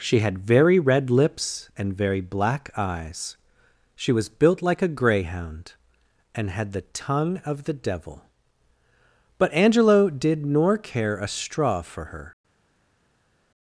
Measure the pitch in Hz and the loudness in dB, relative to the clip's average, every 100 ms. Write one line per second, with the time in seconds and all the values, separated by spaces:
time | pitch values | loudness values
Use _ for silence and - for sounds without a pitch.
0 | - 123 107 92 101 117 165 185 135 135 | 2 2 2 -4 2 4 6 4 4 2
1 | 131 123 160 - - - - - 101 95 | 2 2 2 -2 -10 -10 -14 -6 -6 -2
2 | 98 95 92 98 104 143 - - 98 85 | -2 -2 -4 -2 -2 -2 -8 -6 -6 -6
3 | 80 85 - - _ _ _ _ _ _ | -10 -12 -14 -16 _ _ _ _ _ _
4 | - 113 104 _ 151 185 175 170 185 135 | -2 0 -2 _ 2 4 -2 -2 -4 0
5 | 123 101 82 87 82 80 - _ _ _ | 2 2 -2 -8 -10 -14 -18 _ _ _
6 | _ _ _ - 104 92 101 98 - - | _ _ _ -8 -6 -6 -6 -8 -10 -12
7 | - 143 160 185 147 143 143 143 117 90 | -4 -2 -2 -4 -8 -8 -8 -6 -6 -6
8 | 80 73 _ _ _ _ _ _ _ _ | -10 -20 _ _ _ _ _ _ _ _
9 | _ _ _ _ 190 151 214 226 220 208 | _ _ _ _ 0 4 4 6 6 6
10 | 202 135 156 156 143 147 175 214 - 123 | 4 2 0 0 0 2 2 0 -4 -2
11 | 107 101 101 - - - 139 92 80 - | -2 -2 -6 -8 -8 -2 0 -2 -6 -14
12 | 78 80 69 _ _ _ _ _ _ _ | -12 -14 -16 _ _ _ _ _ _ _
13 | _ _ _ _ _ _ | _ _ _ _ _ _